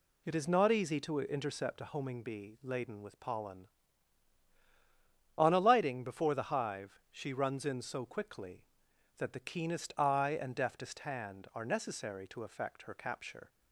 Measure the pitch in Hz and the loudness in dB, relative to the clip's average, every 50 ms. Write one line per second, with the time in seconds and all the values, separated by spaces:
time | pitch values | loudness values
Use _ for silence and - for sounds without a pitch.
0 | _ _ _ _ _ 170 156 160 135 170 175 180 202 214 226 214 190 143 156 143 | _ _ _ _ _ -2 -2 -2 2 4 6 8 8 8 8 6 4 2 0 -2
1 | - - 156 143 131 - 147 143 - - - - 135 123 - - 127 - - 147 | 0 0 0 0 0 0 -2 0 0 -2 -2 0 -2 -2 -2 -4 -12 -6 -4 -4
2 | 135 131 123 120 110 120 113 104 101 104 110 _ - 127 127 123 120 120 107 104 | -4 -4 -6 -6 -6 -6 -6 -6 -8 -12 -14 _ -6 -4 -2 -2 -2 -4 -8 -10
3 | 101 101 - _ - 127 120 110 107 101 95 92 95 - _ _ _ _ _ _ | -10 -12 -14 _ -4 -4 -2 -2 -4 -6 -10 -12 -16 -20 _ _ _ _ _ _
4 | _ _ _ _ _ _ _ _ _ _ _ _ _ _ _ _ _ _ _ _ | _ _ _ _ _ _ _ _ _ _ _ _ _ _ _ _ _ _ _ _
5 | _ _ _ _ _ _ _ - 156 165 175 185 180 220 254 233 175 139 123 127 | _ _ _ _ _ _ _ 6 6 6 8 8 8 8 8 8 6 0 -2 -2
6 | 123 127 - - 165 151 143 127 110 - 151 135 120 107 98 98 101 101 - - | -6 -8 -4 0 2 2 2 2 0 0 0 0 0 0 -4 -6 -8 -12 -16 -20
7 | _ _ - - - 147 131 127 139 135 135 135 139 147 131 123 120 - - 139 | _ _ -16 -8 -6 -6 0 0 0 0 0 -2 -2 -2 -2 -4 -6 -6 -6 -6
8 | 123 - - - - _ - - 98 92 90 - - _ _ _ _ _ _ _ | -8 -6 -6 -8 -8 _ -10 -12 -10 -10 -12 -16 -20 _ _ _ _ _ _ _
9 | _ _ _ - 139 117 - 143 _ - - 175 160 165 170 156 - - - - | _ _ _ -6 -6 -4 -4 -8 _ -6 -4 -2 -2 0 -2 -2 -4 -6 0 4
10 | 147 139 139 139 139 143 156 - 135 127 123 - 131 120 - - 123 - - - | 4 6 6 4 4 2 0 -2 -4 -4 0 0 0 0 0 -6 -10 -10 -10 -8
11 | - 156 135 123 110 101 98 98 98 - - 117 113 120 185 220 - 214 - - | -6 -6 -4 -4 -6 -6 -8 -12 -16 -10 -8 -6 0 0 0 0 0 -6 -8 -6
12 | - 110 98 95 95 - - 123 113 101 - - 117 - _ - - - 104 - | -6 -6 -6 -6 -8 -10 -8 -8 -8 -8 -6 -6 -6 -6 _ -10 -14 -14 -14 -6
13 | - 117 123 - - - - - - - _ _ _ _ | -6 -6 -6 -6 -8 -14 -14 -14 -18 -20 _ _ _ _